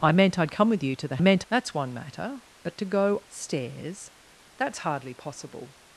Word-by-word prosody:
"I 155 - +8
meant 185 +1 +6
I'd 160 -3 +1
come 210 +1 +4
with 215 -7 +2
you 135 -1 0
to 145 +3 -7
the 135 - -5
meant. 190 +1 +6
That's 245 -6 0
one 135 -4 -3
matter. 215 - -9 0.2
But 170 0 -7
to 210 - -4
go 200 +1 +2
stairs, 150 +5 -7 0.5
that's - - -2
hardly 135 -3 -4
possible! - - -14
170 Hz, 190 wpm, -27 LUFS, 140-200 Hz, 0.5 s, I